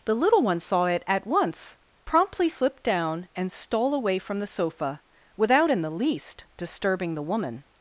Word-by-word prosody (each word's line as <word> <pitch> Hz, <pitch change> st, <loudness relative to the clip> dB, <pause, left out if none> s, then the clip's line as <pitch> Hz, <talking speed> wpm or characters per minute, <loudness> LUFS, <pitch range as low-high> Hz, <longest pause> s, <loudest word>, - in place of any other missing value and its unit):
The 220 Hz, -, +2 dB
little 420 Hz, -, +5 dB
one 180 Hz, -6 st, +1 dB
saw 180 Hz, +1 st, +1 dB
it 175 Hz, -1 st, 0 dB
at 195 Hz, +1 st, 0 dB
once, 380 Hz, -, 0 dB, 0.3 s
promptly 350 Hz, +1 st, +3 dB
slipped 265 Hz, -3 st, -1 dB
down 170 Hz, -5 st, 0 dB
and 185 Hz, 0 st, -3 dB
stole 240 Hz, +7 st, -1 dB
away 205 Hz, -10 st, +1 dB
from 200 Hz, +1 st, -6 dB
the 205 Hz, -, -4 dB
sofa 160 Hz, -7 st, -4 dB, 0.3 s
without 260 Hz, -, +5 dB
in 255 Hz, -, +2 dB
the 155 Hz, -1 st, -4 dB
least 260 Hz, -, -3 dB
disturbing 180 Hz, 0 st, -2 dB
the 150 Hz, -1 st, -6 dB
woman. 175 Hz, -, -3 dB
195 Hz, 175 wpm, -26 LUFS, 175-260 Hz, 0.3 s, little